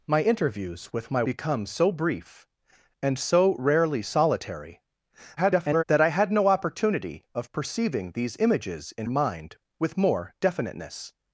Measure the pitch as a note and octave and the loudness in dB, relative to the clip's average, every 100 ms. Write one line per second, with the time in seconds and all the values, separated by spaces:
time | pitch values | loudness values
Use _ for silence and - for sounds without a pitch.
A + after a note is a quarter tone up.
0 | - D3+ E3 A#3 D3+ G#2 F#2 E2+ - A#2 | 0 2 2 2 0 -2 -6 -8 -8 -8
1 | - C3 A#2+ B2+ D#3 C3 G2 - F3+ D#3+ | -2 0 0 -2 -2 -2 -4 0 0 2
2 | E3 F#2+ - - _ _ _ _ _ _ | -2 -2 -8 -20 _ _ _ _ _ _
3 | C#3 C3 - F3 F#3+ F3+ C3 D#3 E3 C3+ | -2 -2 2 4 4 2 2 2 2 -2
4 | G#2+ D#3 D#3+ A2 - D#2+ D2+ - _ _ | -2 2 2 2 -4 -10 -12 -18 _ _
5 | _ _ - - F#3+ F3+ D3 D#3+ D#3+ D3+ | _ _ -20 -2 2 2 2 0 2 4
6 | D#3+ D#3 G3+ G#3+ G3 F#3+ F3 - G#3+ F3 | 4 2 2 4 4 2 0 -2 0 0
7 | F#2 D2 _ - - - C#3+ - A3+ B2+ | -4 -10 _ -10 -6 -8 -6 -2 -2 -2
8 | F#2 A#2 A#2+ - A3+ G3 - E2 D2 - | -4 -4 -4 0 0 2 -2 -8 -10 -8
9 | A2 C3+ C#3 E2 D#2 - _ _ D#3+ - | -2 0 0 -4 -12 -20 _ _ -4 2
10 | F#3+ G2 F2 _ F#3 F3 A2 - E2 - | 2 2 -4 _ 0 0 -6 -8 -12 -12
11 | - _ _ | -16 _ _